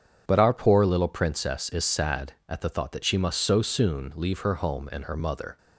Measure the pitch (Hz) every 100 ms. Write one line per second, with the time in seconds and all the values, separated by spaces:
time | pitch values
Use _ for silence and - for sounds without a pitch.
0 | _ _ - 95 113 - 110 101 98 87
1 | 87 - 85 76 - 67 - 85 - -
2 | 76 67 69 - - 82 87 - 73 -
3 | - 98 90 - - 104 113 - 107 71
4 | 67 73 87 92 104 87 85 67 67 73
5 | 73 78 80 71 - - _